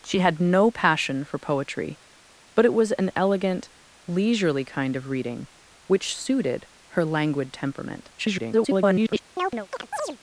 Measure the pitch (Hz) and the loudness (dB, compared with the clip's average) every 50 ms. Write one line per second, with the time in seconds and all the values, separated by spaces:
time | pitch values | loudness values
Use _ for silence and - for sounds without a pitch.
0 | - - - 196 180 180 165 156 180 175 180 190 208 233 - - - 170 156 151 | -6 -2 0 4 4 4 4 4 2 4 4 6 4 4 2 2 2 2 2 2
1 | - - 135 135 143 - - 143 - - 147 135 143 - - - - - 151 - | 0 -4 -4 -4 -4 -6 -8 -8 -4 -2 -2 -2 -2 -4 -6 -6 -6 -6 -8 -14
2 | - - - - - - - - - - - 220 226 240 - 226 226 208 - - | -18 -20 -20 -20 -20 -20 -20 -20 -20 -2 2 4 4 4 4 2 2 2 0 0
3 | 190 185 - - 185 196 202 190 190 190 185 - - - - - - - - - | -2 -2 0 0 2 2 2 0 0 -2 -2 -2 -6 -12 -20 -20 -20 -20 -20 -16
4 | - - 175 180 202 226 240 214 196 165 143 139 131 - - 143 135 131 131 131 | -8 -4 -2 0 2 2 0 2 2 0 0 0 -4 -4 -4 -4 -2 -2 -4 -4
5 | 131 135 135 131 120 120 120 117 143 - - - - - - - - - 190 190 | -6 -4 -4 -4 -4 -6 -8 -8 -12 -14 -18 -20 -20 -20 -20 -20 0 2 2 2
6 | - - - - - - 262 269 190 131 120 - - - - - - - - 180 | 2 -4 -8 -6 -2 0 0 0 2 0 -2 -4 -6 -14 -20 -20 -20 -4 -2 0
7 | 165 156 160 156 151 151 143 143 131 135 - - - 139 139 - - - - - | 0 2 0 0 0 0 0 -2 -4 -6 -8 -6 -6 -6 -6 -8 -10 -10 -12 -14
8 | - - - - - 226 190 185 113 113 - 220 220 - - 190 190 196 190 185 | -16 -20 -14 -6 -4 -4 -4 -4 -4 0 2 2 2 2 2 4 4 4 4 4
9 | 220 - - - - - - 359 359 381 - 220 202 - - 480 - - 807 554 | 2 0 0 -4 -6 -6 -6 -4 -4 -2 -4 -6 -8 -8 -12 -12 -10 -10 -8 -6
10 | 605 349 277 - | -6 -6 -6 -8